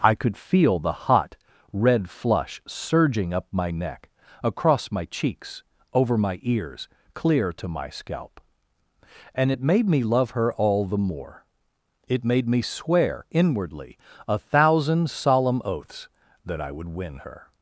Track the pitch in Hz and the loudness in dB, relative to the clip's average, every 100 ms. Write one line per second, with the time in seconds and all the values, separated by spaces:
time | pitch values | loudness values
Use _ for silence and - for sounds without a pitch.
0 | 110 107 120 101 - 185 143 90 80 - | 4 4 0 -2 0 4 4 2 -2 -4
1 | - 120 73 - _ _ _ 98 120 120 | 2 2 2 -14 _ _ _ 0 2 2
2 | 90 - 120 98 - - - - - 165 | -2 -6 0 0 0 -12 -16 -14 0 2
3 | 160 110 87 90 - 95 87 85 85 - | 2 0 -2 -4 -2 -4 -2 -4 -6 -8
4 | - _ _ - 117 - 165 139 - 98 | -20 _ _ -6 -4 0 0 0 -2 -6
5 | 82 - 131 - - - _ _ _ - | -6 -4 -4 -4 -16 -18 _ _ _ 0
6 | 123 113 101 92 123 120 78 64 - _ | 2 2 0 -2 -2 -2 -4 -12 -18 _
7 | _ - 160 147 95 85 90 78 69 - | _ -4 0 2 0 -4 -8 -8 -8 -12
8 | - 69 - - _ _ _ _ _ _ | -10 -10 -10 -20 _ _ _ _ _ _
9 | _ - - - 131 127 135 202 214 151 | _ -20 -10 -2 0 0 2 2 4 2
10 | 110 120 123 120 117 - 107 101 98 101 | 2 2 0 0 -2 2 2 2 0 0
11 | 98 76 - - _ _ _ _ _ _ | -2 -4 -10 -16 _ _ _ _ _ _
12 | _ 127 120 127 120 123 110 - - 175 | _ -2 2 0 2 0 0 -8 0 2
13 | 120 69 - 165 180 113 87 73 65 - | 2 -2 -2 2 2 2 -4 -8 -14 -18
14 | - - - 107 _ 143 156 160 143 165 | -20 -16 -4 -4 _ 4 4 4 2 0
15 | 160 - 143 131 127 123 104 82 - - | 0 0 2 4 2 0 -2 -6 -8 -18
16 | - _ _ _ - 80 69 73 85 82 | -20 _ _ _ -8 -6 -6 -8 -8 -8
17 | 87 67 65 62 - _ | -8 -10 -14 -18 -20 _